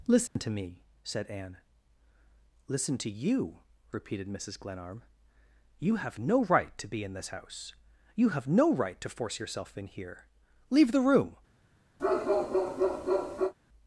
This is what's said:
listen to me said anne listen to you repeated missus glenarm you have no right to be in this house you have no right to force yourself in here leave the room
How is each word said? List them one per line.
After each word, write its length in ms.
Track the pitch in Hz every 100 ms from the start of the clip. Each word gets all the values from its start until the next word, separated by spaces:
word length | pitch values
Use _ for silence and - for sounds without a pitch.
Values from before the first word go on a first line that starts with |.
| -
listen 320 | 240 240 -
to 100 | -
me 340 | 104 92 90 _ _
said 240 | - 110 101
anne 300 | 101 95 90 _ _ _ _ _ _ _ _ _ _ -
listen 300 | 135 - 127
to 120 | 117
you 500 | 101 156 262 85 - _ _ _
repeated 360 | 110 - 101 98
missus 300 | 101 - -
glenarm 460 | 101 92 90 110 - _ _ _ _ _ _ _
you 200 | 170 226
have 220 | 127 -
no 280 | 123 254
right 320 | 196 160 85 -
to 100 | 104
be 160 | 113
in 120 | 101
this 140 | 95 -
house 460 | 92 - - - - - _ _
you 140 | - 240
have 180 | 151 127
no 240 | 190 330
right 300 | 202 95 -
to 80 | -
force 300 | - 113 -
yourself 360 | 107 110 92
in 120 | - 98
here 400 | - 90 87 _ _ _ _ _
leave 220 | 269 262
the 100 | 269
room 360 | 254 262 90 - _ _ _ _ _ _ 381 - - - - 190 185 - 190 - - 190 - - 381 - _ -